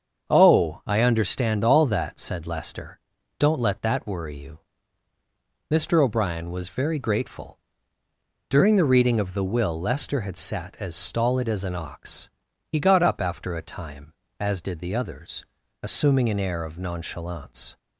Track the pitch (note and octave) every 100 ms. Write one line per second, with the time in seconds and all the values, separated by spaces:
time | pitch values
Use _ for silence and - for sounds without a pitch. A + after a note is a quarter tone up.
0 | _ _ _ D3+ F#3 A#2+ E2+ D#2 - G#2
1 | A#2+ A2+ G#2 - A#2 G#2+ A2 D3 C#3+ F#2+
2 | D#2 - - F2 D#2+ D#2+ - - D2+ -
3 | _ _ _ _ D3 D3+ A2+ F#2+ A2 B2+
4 | - F2+ D#2 C#2+ C#2 D2+ _ _ _ _
5 | _ _ _ _ _ _ _ D#3 - E3
6 | C3+ A2+ F#2+ E2 E2+ F2+ F2+ - D3 D#3
7 | A#2+ G#2+ - - - - _ _ _ _
8 | _ _ _ _ _ C#3 G3 G#3 C#3+ B2+
9 | B2 A2+ F#2 F#2+ F#2+ A#2 G2 D#2+ F#2 C#3
10 | - C3+ F#2+ - - F#2+ - - F#2+ -
11 | - A#2 A#2 B2+ A2+ G#2 F#2 F2+ D2 -
12 | - - - _ _ _ _ D#3 F3+ F#3+
13 | E3 - F2+ - F#2+ E2 - - D#2 C#2+
14 | D2 _ _ _ G#2 F#2+ - E2 F2 G#2+
15 | G#2 C2+ E2+ - - _ _ _ - -
16 | D3 C3+ A#2+ G2+ F#2+ F2 D#2+ D#2+ F2+ E2+
17 | - F2 E2+ E2+ D#2+ - - - _